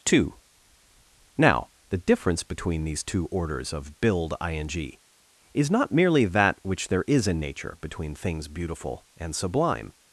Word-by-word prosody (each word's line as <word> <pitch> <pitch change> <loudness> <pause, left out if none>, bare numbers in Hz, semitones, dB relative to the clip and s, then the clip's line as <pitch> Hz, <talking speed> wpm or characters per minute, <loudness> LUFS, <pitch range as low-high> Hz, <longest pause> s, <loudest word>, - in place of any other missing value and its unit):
Two, - - +5 1.0
Now, - - +6 0.2
the - - -1
difference 100 - +2
between 85 -3 -4
these 75 -1 -3
two 95 -7 -2
orders 80 -9 -4
of 75 -1 -10
build 90 -8 +2
ing 80 -2 -5 0.6
is 145 0 +2
not 225 - +3
merely 160 -4 +6
that 100 0 +4
which 95 -1 -3
there 95 -1 +1
is 135 -6 +4
in 85 -4 0
nature 70 -3 -7
between 75 -2 -8
things 80 -1 -5
beautiful 85 +2 -8
and 80 -2 -8
sublime. - - 0
85 Hz, 150 wpm, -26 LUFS, 80-100 Hz, 1.0 s, Now